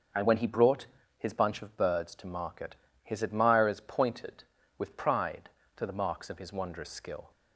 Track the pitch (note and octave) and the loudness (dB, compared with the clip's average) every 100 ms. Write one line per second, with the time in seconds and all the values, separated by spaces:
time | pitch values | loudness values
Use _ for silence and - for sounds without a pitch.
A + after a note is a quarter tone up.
0 | _ G2+ G2+ G#2+ A2+ A2+ A#2+ C3+ - _ | _ 0 2 2 2 6 6 6 -8 _
1 | _ _ A2+ A2 G#2+ G2 G#2 - F#2+ F2 | _ _ -6 0 0 0 -14 -2 0 0
2 | E2+ - F#2 F2 E2+ - E2+ - _ _ | -4 -12 -10 -8 -8 -10 -14 -14 _ _
3 | - G#2 G#2+ G#2+ A2+ A2+ A2 F#2+ - - | -10 -4 -4 2 4 6 4 0 -8 -2
4 | B2+ - - - _ _ _ _ - - | -2 -2 -14 -16 _ _ _ _ -8 -2
5 | D#3 A#2+ F2+ - - _ _ - G#2 G2 | 0 0 -2 -6 -16 _ _ -10 -8 -4
6 | F#2+ E2 - F2+ F2+ F#2+ F#2 E2 D#2 - | -4 -4 -10 -12 -10 -8 -8 -8 -12 -14
7 | - D2 - _ _ | -12 -12 -14 _ _